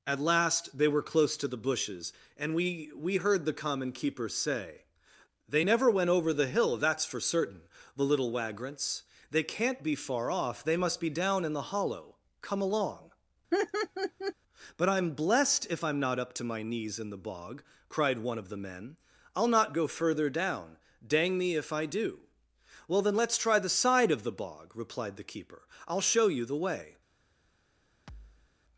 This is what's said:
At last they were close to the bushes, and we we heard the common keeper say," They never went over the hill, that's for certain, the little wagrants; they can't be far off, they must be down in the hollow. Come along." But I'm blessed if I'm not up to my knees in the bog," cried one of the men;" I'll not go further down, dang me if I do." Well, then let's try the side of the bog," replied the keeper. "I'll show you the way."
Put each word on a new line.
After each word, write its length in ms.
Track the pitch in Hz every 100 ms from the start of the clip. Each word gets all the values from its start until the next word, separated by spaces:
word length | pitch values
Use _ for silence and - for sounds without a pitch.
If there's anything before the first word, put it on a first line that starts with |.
| -
At 120 | 139
last 580 | 151 170 170 - - 131
they 100 | 151
were 160 | 147
close 340 | - 160 147 -
to 100 | 139
the 100 | 120
bushes, 540 | 123 123 - 90 82 - -
and 200 | - 147
we 360 | 160 180 170 156
we 220 | - 160 196
heard 280 | 190 196
the 80 | 151
common 380 | - 151 135 131
keeper 380 | 123 143 - 110
say," 560 | - 151 127 87 76 _ _ _ - _ _ -
They 140 | 147
never 300 | 180 226 254
went 200 | 196 175
over 220 | 180 160
the 140 | 147 131
hill, 300 | 175 196 117
that's 280 | 151 151
for 140 | - 123
certain, 440 | - 170 139 95 - - - -
the 80 |
little 260 | 139 143 123
wagrants; 720 | 120 113 101 127 147 - - _ - -
they 140 | 156
can't 400 | 156 - 240 254
be 140 | 151 143
far 340 | - 123 123
off, 320 | 185 131 120
they 140 | 156 170
must 240 | 180 -
be 100 | 165
down 340 | 147 190 196
in 100 | 165
the 200 | 151 -
hollow. 440 | 202 170 95 78 - _ _
Come 200 | - 196
along." 500 | 196 214 175 87 - _ _ _ _ 370 - 415 440 - 392 _ 392 - _ _ - -
But 100 | 185
I'm 220 | 190 175
blessed 560 | 139 160 247 277 - -
if 160 | 165
I'm 160 | 160 143
not 200 | 135 127
up 140 | 123
to 100 | -
my 180 | 120 113
knees 340 | 110 117 107 104
in 120 | 107
the 80 | 98
bog," 440 | 104 90 87 135 _ _ _
cried 300 | - 143 123
one 200 | 117 113
of 80 | 95
the 160 | 101
men;" 340 | 98 90 113 160 _ _ -
I'll 140 | 175 240
not 240 | 226 214
go 160 | 165 151
further 400 | - 165 156 151
down, 480 | 143 190 120 82 80 _ _
dang 320 | 110 151 180 185
me 200 | 180 160
if 160 | -
I 140 | 151 156
do." 340 | 185 202 82 - _ _ _ _ - -
Well, 140 | 190
then 160 | 202 202
let's 200 | 233 -
try 220 | 226 208
the 100 | 180
side 440 | - 247 254 226
of 100 | 131
the 80 | 107
bog," 460 | 98 95 78 82 110
replied 400 | 113 - 107 98
the 100 | 101
keeper. 400 | 107 - - _ - -
"I'll 100 | 185
show 300 | 190 226 214
you 160 | 139
the 100 | 117
way." 400 | 147 185 127 78 - _ _ _ _ _ _ _ _ _ _ - - - _ _ _ _